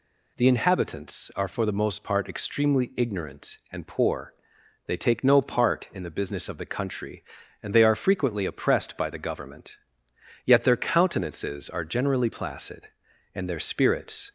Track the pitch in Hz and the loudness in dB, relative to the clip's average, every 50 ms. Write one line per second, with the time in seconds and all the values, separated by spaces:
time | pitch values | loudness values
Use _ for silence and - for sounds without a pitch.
0 | _ _ _ _ _ _ _ - 123 127 127 113 - 175 185 151 113 - - 73 | _ _ _ _ _ _ _ 2 4 4 4 4 4 2 2 2 0 -4 -4 -10
1 | 76 - - - - - - 98 98 95 - - 113 107 98 101 107 107 98 - | -8 -6 -6 -6 -6 -6 -4 -4 -4 -2 0 -2 0 0 2 0 0 0 -2 -4
2 | _ - 101 101 98 - 87 - - - - 143 147 147 143 135 127 - - - | _ -2 -2 -2 -2 -4 -6 -6 -6 -6 -2 0 2 2 2 2 0 -2 -2 -2
3 | 123 120 104 90 80 73 71 73 - - - - _ _ - 90 82 - - - | -2 -2 -2 -4 -6 -6 -10 -10 -12 -12 -12 -12 _ _ -12 -12 -10 -8 -2 0
4 | 123 101 80 67 67 - _ _ _ _ _ _ _ _ _ _ _ - 92 - | 2 2 2 0 -6 -12 _ _ _ _ _ _ _ _ _ _ _ -6 -6 0
5 | - 123 120 - - 131 143 143 135 - - - 120 101 85 - - - - 98 | 0 0 0 2 4 4 4 4 4 2 0 2 2 2 2 -2 -8 -12 -10 -8
6 | 90 87 80 98 101 90 101 92 - - 90 76 87 _ - - 101 92 - - | -8 -6 -4 -4 -4 -2 -4 -6 -4 -6 -6 -8 -8 _ -4 -6 -4 -6 -6 -10
7 | - 69 80 - _ - - - - _ _ _ - 101 101 117 113 110 110 - | -10 -12 -12 -16 _ -20 -20 -20 -20 _ _ _ -8 4 6 6 6 6 4 4
8 | - 190 196 190 - 123 101 104 98 90 - - - 139 131 104 - - - - | 4 2 4 4 2 0 0 0 -2 -2 -4 -2 2 2 2 2 2 -4 -4 -4
9 | 80 78 78 78 76 82 80 76 71 67 73 71 - - - _ _ _ _ _ | -4 -4 -4 -6 -6 -6 -6 -6 -8 -12 -12 -16 -18 -20 -20 _ _ _ _ _
10 | _ _ _ _ _ - - - _ - 123 117 - 131 123 117 - - - 165 | _ _ _ _ _ -20 -20 -8 _ 6 6 6 8 4 2 2 0 0 2 2
11 | 180 180 - 123 90 78 - - - 78 71 71 71 - - 87 82 78 - 123 | 2 4 2 -2 -2 -2 -4 -6 -6 -6 -6 -6 -8 -6 -6 -6 -6 -2 -2 0
12 | 135 143 135 131 123 113 - - 98 76 71 76 - - 78 - - - _ _ | 0 2 2 2 0 -2 -2 -4 -6 -6 -4 -6 -6 -8 -8 -12 -16 -20 _ _
13 | _ _ _ _ _ _ _ 98 92 87 85 78 - - - - 139 120 87 73 | _ _ _ _ _ _ _ -6 -4 -4 -4 -2 -2 -4 0 2 2 2 2 0
14 | - - - - - - | -4 -6 -6 -6 -6 -8